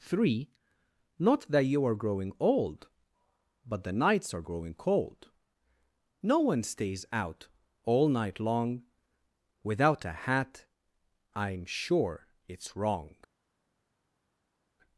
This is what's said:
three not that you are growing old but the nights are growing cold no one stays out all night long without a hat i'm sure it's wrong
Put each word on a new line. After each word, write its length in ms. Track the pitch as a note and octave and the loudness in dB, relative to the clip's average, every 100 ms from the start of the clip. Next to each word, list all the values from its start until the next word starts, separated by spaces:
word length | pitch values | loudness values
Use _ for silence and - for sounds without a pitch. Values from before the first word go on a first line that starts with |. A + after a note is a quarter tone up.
three 480 | - F3+ G#3 A2 D3 _ _ _ _ _ _ - | -2 2 2 2 -4 _ _ _ _ _ _ 0
not 280 | F#3 C#4+ - | 2 2 4
that 220 | D3 C3+ | 2 4
you 160 | C#3+ | 2
are 100 | C3 | 2
growing 380 | G#2+ G#2+ G2 F#2+ - | 2 0 -2 -4 0
old 500 | F3 C4 F2+ - - _ _ _ _ _ _ _ | 2 2 0 -4 -18 _ _ _ _ _ _ _
but 200 | A#2+ G#2 | -8 -6
the 100 | F#2 | -4
nights 400 | G2 E3 G#3+ - | 0 2 2 -2
are 80 | E2+ | -10
growing 320 | D#2+ E2+ E2 | -6 -8 -8
cold 560 | E2 - G3 - - - _ _ _ _ _ _ _ _ _ | -6 0 0 0 -10 -20 _ _ _ _ _ _ _ _ _
no 160 | G3 D#4 | 0 2
one 240 | D4 C3+ | 4 2
stays 420 | G#2+ - G#2 F#2+ - | -2 -4 -4 -4 -6
out 360 | A2+ F2+ D#2 - _ _ _ | -4 -4 -8 -20 _ _ _
all 260 | - B2 D3+ | 0 2 4
night 300 | B2 G#2 - | 2 -2 -2
long 440 | A2 A#2 A#2 B2 - _ _ _ _ _ _ _ | -2 0 0 -4 -10 _ _ _ _ _ _ _
without 400 | G#2 G#2+ D3 D3+ | -6 2 2 2
a 100 | F#2 | -6
hat 520 | E2 - C3 C3 - _ _ _ _ _ _ _ | -6 0 0 -2 -10 _ _ _ _ _ _ _
i'm 300 | G2+ G2+ F#2 | -6 -4 -4
sure 600 | F2 - - F3 G2+ D2+ _ _ - | -8 -8 0 0 0 -4 _ _ -18
it's 300 | F2+ - F#2+ | -14 -12 -4
wrong 400 | G#2+ F#2+ D2+ - - _ _ _ _ _ _ _ _ _ _ _ _ _ _ _ _ | -2 -2 -8 -20 -20 _ _ _ _ _ _ _ _ _ _ _ _ _ _ _ _